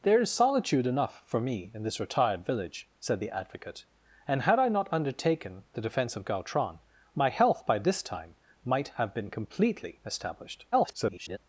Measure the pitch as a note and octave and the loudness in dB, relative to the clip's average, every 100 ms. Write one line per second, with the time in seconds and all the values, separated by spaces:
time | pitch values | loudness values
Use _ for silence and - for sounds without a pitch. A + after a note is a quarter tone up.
0 | G3 A3 A3+ - B3 C4+ - C#3 B2 C3 | 6 6 4 4 4 4 2 2 2 0
1 | C3 - - A#2 B2+ A2+ F2+ A2 A2 - | -2 -4 -4 -2 -2 -4 -8 -6 -6 -4
2 | G#2 - A#2+ F#2 F2+ B2 F2 - - _ | -2 2 2 2 -2 -4 -4 -10 -16 _
3 | - G#2 G2+ F#2+ F#2+ - - - - _ | -4 -2 -2 -6 -8 -12 -14 -16 -20 _
4 | _ - - C3+ C#3+ A#3 B3+ G#3 F#3+ D#3+ | _ -14 -4 0 4 4 4 2 0 -2
5 | C#3+ B2+ E3 D#3+ F#2+ F#2 - - A2 - | -2 0 0 0 -4 -14 -12 -6 -2 -2
6 | A#2+ G#2+ F#2+ G2 - D3 A2 E2 _ _ | -2 -6 -4 -4 -2 -2 -2 -6 _ _
7 | _ D3+ C3+ - B3 - - G#2+ A#2 F#3+ | _ 0 0 4 4 4 0 2 2 -2
8 | - E2+ E2 - _ _ B2 C3 D3 - | -6 -10 -10 -20 _ _ -2 0 -2 -2
9 | A2 A#2+ G2+ - G#2+ - A3+ - E2+ - | -2 -2 -6 -8 -8 2 2 2 -10 -12
10 | G#2+ - F2 - E2+ - - - - - | -10 -6 -8 -8 -14 -14 0 2 2 0
11 | G#2+ F#2+ - F#2+ | -2 -2 -10 -10